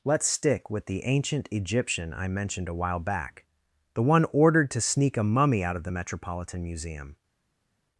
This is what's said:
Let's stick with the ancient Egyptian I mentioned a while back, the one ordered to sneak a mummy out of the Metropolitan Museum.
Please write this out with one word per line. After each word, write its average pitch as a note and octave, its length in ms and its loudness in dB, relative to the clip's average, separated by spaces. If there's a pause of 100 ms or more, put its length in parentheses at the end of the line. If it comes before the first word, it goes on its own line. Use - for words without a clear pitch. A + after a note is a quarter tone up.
Let's D#3 220 0
stick - 460 0
with G#2+ 160 -4
the F#2+ 160 -2
ancient C#3 480 0
Egyptian F#2+ 600 -2
I F#2 160 -4
mentioned F#2+ 400 -4
a E2+ 60 -6
while F2 240 0
back, E2+ 480 -4 (500)
the A2+ 60 0
one D#3 300 6
ordered D#3 400 6
to A#2+ 80 -2
sneak C#3 380 2
a G#2+ 60 2
mummy A#2 380 4
out F2 140 -2
of E2+ 80 -6
the F#2 80 -6
Metropolitan F2 760 -6
Museum. D#2+ 540 -10 (840)